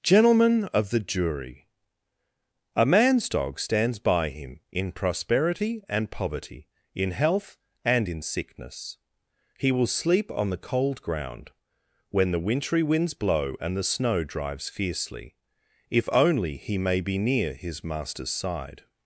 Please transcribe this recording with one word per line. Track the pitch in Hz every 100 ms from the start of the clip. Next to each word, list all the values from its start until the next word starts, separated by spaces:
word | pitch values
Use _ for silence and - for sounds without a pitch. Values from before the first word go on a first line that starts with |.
"Gentlemen | - 202 233 233 233 233
of | 202 104 101
the | 117
jury, | 98 92 85 73 64 64 _ _ _ _ _ _ _ _ _ _ _
A | - 120
man's | 185 254 262 -
dog | 80 69 67
stands | - 107 117 110
by | - 87 78
him | 71 67 67 _
in | 90 95
prosperity | - 95 82 - 120 165 175 214 226 -
and | 104 110
poverty, | - 90 73 - 64 - _ _
in | - 95
health | 87 151 196 - _ _ _
and | 117 123 98
in | 80
sickness. | - 90 - - 62 - - - _ _ _ _ _ _
He | 139
will | 127 117
sleep | - 165 190 208
on | - 104
the | 90
cold | - 127 139 131
ground, | - 78 65 58 - _ _ _ _ _ _
when | 98 92
the | 87
wintry | 90 131 - 165
winds | 156 156 170
blow | - 101 80 69 -
and | 85
the | 92 -
snow | - 123 95
drives | 78 78 71 73 -
fiercely, | - 95 80 - 60 55 _ _ _ _ _ _
if | 117 -
only | 123 160 147 82 71
he | - 98
may | 92 92
be | 90 95
near | 110 135 80
his | 69 87 78
master's | 82 78 73 - 67
side. | - 92 82 67 - _ _